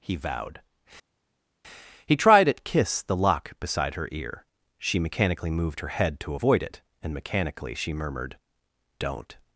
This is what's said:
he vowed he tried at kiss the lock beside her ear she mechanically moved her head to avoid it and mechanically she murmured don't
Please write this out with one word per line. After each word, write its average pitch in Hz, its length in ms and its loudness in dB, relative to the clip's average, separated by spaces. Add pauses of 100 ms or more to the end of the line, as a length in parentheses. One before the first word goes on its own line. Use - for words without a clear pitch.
he 95 140 -4
vowed 71 440 -8 (1500)
he 151 100 4
tried 202 320 8
at - 160 0
kiss - 380 0
the 95 140 -2
lock 92 440 2
beside 71 340 -4
her 80 180 -6
ear 71 320 -10 (340)
she - 220 -2
mechanically 85 500 0
moved 82 300 -2
her 73 80 -8
head 80 320 -2
to 73 160 -6
avoid 110 300 2
it - 180 -12 (200)
and 78 120 -6
mechanically 71 640 -4
she - 180 -6
murmured 69 460 -8 (600)
don't - 380 -8 (200)